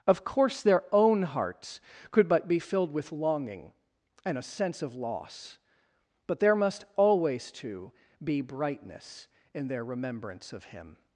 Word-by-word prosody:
Of 190 -2 +5
course, 270 0 +1
their 195 -7 +5
own 210 -1 +6
hearts 180 - -5 0.3
could 215 -4 +6
but 165 -2 +3
be 170 -1 +2
filled 180 -1 -1
with 150 0 -5
longing, 150 - -4 0.5
and - - -2
a - - -6
sense 165 +10 -5
of 140 -6 -7
loss, 120 -2 -9 0.7
but - - -3
there 210 +1 +6
must 205 0 -1
always, 185 - +3
too, 95 -1 -12 0.3
be 150 -3 -1
brightness 140 +2 -8 0.3
in 140 -3 -6
their 130 -3 -5
remembrance 120 -6 -8
of - - -14
him. - - -18
155 Hz, 150 wpm, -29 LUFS, 125-200 Hz, 0.7 s, own